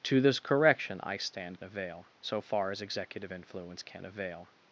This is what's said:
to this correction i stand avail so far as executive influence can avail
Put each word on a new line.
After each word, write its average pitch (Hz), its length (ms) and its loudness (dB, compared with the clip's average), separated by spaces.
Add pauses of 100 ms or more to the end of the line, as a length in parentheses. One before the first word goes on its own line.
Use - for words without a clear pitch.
to 135 140 6
this 131 200 6
correction 139 640 4
i 98 140 -4
stand 92 460 -8
avail 95 440 -8 (140)
so 107 200 -2
far 98 300 0
as 101 100 -6
executive 98 520 -6
influence 90 500 -10
can 92 240 -14
avail 92 440 -8 (220)